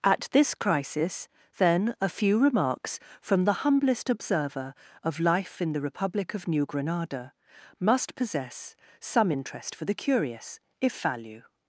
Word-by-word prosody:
At 195 0 +3
this 285 +2 +5
crisis, 155 +3 -1 0.3
then, 185 +5 +4
a 195 - +2
few 205 +4 +2
remarks 225 - +2 0.2
from 190 -3 +2
the 205 -1 +2
humblest 275 -3 +3
observer 140 - -1 0.3
of 160 -1 -3
life 175 +3 +1
in 160 -3 0
the 150 - -2
republic 190 +6 -3
of 195 -4 -6
New 150 -4 +2
Granada 145 -3 -4 0.5
must 225 +7 +2
possess 155 - -4 0.2
some 220 - +3
interest 135 -3 -5
for - - -8
the 205 - 0
curious, 205 - -2 0.2
if 260 -1 0
value. 115 -2 -4
175 Hz, 145 wpm, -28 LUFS, 145-215 Hz, 0.5 s, this